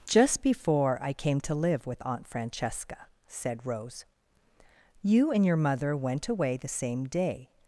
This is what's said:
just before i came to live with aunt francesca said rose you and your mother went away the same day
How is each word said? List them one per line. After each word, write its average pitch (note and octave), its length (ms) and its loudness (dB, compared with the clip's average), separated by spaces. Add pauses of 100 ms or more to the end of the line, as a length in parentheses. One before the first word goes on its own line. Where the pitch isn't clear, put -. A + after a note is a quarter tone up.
just - 340 6
before D3 600 2
i C#3 120 -6
came C#3 280 0
to - 140 -4
live D#3 320 0
with B2 180 -10
aunt B2 220 -6
francesca - 800 -8 (200)
said A#2+ 380 -8
rose A#2+ 400 -8 (960)
you A#3 300 4
and G#3 160 4
your E3+ 120 4
mother C#3+ 380 2
went C3 340 -2
away D3+ 280 0
the C3 120 -8
same B2+ 360 -4
day C3+ 440 -4 (180)